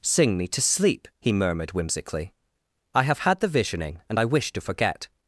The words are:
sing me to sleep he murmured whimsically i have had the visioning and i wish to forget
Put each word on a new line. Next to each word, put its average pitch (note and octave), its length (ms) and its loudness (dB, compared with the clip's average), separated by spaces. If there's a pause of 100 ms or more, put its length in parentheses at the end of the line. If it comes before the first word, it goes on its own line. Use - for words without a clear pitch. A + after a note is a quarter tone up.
sing A#2+ 360 2
me F2+ 100 -2
to - 140 -4
sleep F3+ 460 0 (100)
he A#2 140 0
murmured F2 380 0
whimsically E2 600 -4 (640)
i C3 100 4
have C#3+ 160 0
had F#3 200 2
the G#3+ 80 0
visioning E2+ 600 -2
and A2 120 0
i A2+ 80 4
wish - 280 0
to G2 80 -4
forget - 460 -2 (200)